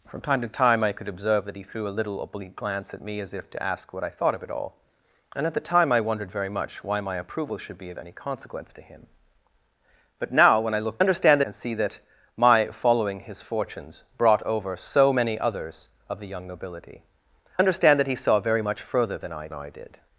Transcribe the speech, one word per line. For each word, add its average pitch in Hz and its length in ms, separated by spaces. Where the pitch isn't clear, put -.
From - 140
time 135 200
to 120 60
time 117 360
I 104 80
could 98 160
observe 101 380
that 98 100
he 98 80
threw 107 240
a 101 100
little 104 240
oblique 95 340
glance 101 380
at - 100
me 104 160
as 98 140
if 95 180
to - 120
ask 92 300
what 92 100
I 87 60
thought 147 260
of - 80
it - 80
all, - 240
and 143 100
at 160 80
the - 80
time 175 300
I 117 100
wondered 107 300
very 98 180
much 98 340
why 101 160
my 98 160
approval 110 420
should 92 200
be 92 120
of 87 80
any 85 140
consequence - 640
to - 80
him. - 260
But - 120
now, 135 280
when 110 140
I 107 60
look 110 220
understand 165 440
and 107 120
see 117 200
that 104 260
my 113 340
following 107 520
his 101 200
fortunes 87 640
brought 110 260
over 95 320
so 139 380
many 117 260
others 90 500
of 101 100
the 104 80
young 92 200
nobility, 90 560
understand 170 420
that 135 80
he 131 80
saw 107 240
very 110 220
much 104 200
further 107 360
than 85 140
I 78 200
I 73 180
did. - 300